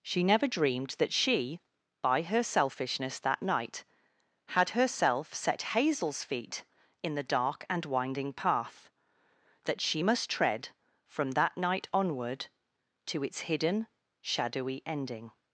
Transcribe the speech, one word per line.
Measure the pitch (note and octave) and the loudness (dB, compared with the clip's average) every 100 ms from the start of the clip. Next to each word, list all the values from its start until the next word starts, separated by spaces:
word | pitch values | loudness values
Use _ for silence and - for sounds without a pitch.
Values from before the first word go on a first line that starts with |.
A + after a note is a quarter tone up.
She | - F3+ | -2 2
never | F3+ A3 C#4 | 4 4 4
dreamed | F#3+ D3 B2 C3+ - | 2 2 2 -4 0
that | D#3+ | 0
she, | - - G#3+ B2 E3 _ _ _ _ | 2 2 2 0 -6 _ _ _ _
by | B2+ C3 | 2 2
her | E3 A3 | 2 0
selfishness | A#3 F#3+ C#3 - B2+ - C3 - | 2 2 2 0 -6 -4 -6 -2
that | C3+ C3+ | -2 0
night, | F#3+ D3 A#2 - - _ _ _ _ _ - | 0 -2 -2 -12 -16 _ _ _ _ _ -2
had | F3+ F3+ | 2 2
herself | A3+ B3+ - D3+ B2 D#3+ | 2 0 4 2 2 -2
set | - - - - | -4 -2 -2 0
Hazel's | A3 D4 D4 D#3+ C#3+ | 2 2 2 -2 -4
feet | - B2+ A2+ - - _ _ _ | -6 -6 -6 -12 -12 _ _ _
in | E3+ | -4
the | D3 C3+ | -4 0
dark | C3+ B2+ - - | 2 2 -2 -4
and | F3+ | -4
winding | D#3 C3 C3 C3+ C#3 | 0 0 0 -2 -4
path | C3+ F#3 C3 A#2+ - - _ _ _ _ _ _ _ | -2 0 0 -2 -12 -20 _ _ _ _ _ _ _
that | - - | -4 -2
she | - D#3+ | -2 2
must | F#3 A#3 - | 2 2 -2
tread | - C#3+ A2 - _ _ _ _ | 0 2 0 -6 _ _ _ _
from | - C3+ | -2 0
that | C3 D#3+ - | 2 2 0
night | F3+ F#3 - | -2 -2 0
onward | G3 F#3+ C3+ A#2+ C3 - _ _ _ _ _ - | 0 0 0 -4 -6 -10 _ _ _ _ _ -8
to | D#3 | -4
its | C#3 - | -4 -6
hidden, | - D#3 D#3+ G#3 A3 _ _ _ | -4 0 2 0 -4 _ _ _
shadowy | - - A#2+ C3+ C3 C3 - | -6 -2 -2 -2 -4 -6 -6
ending. | D3+ C3+ A2+ A#2 _ _ | -6 -6 -8 -12 _ _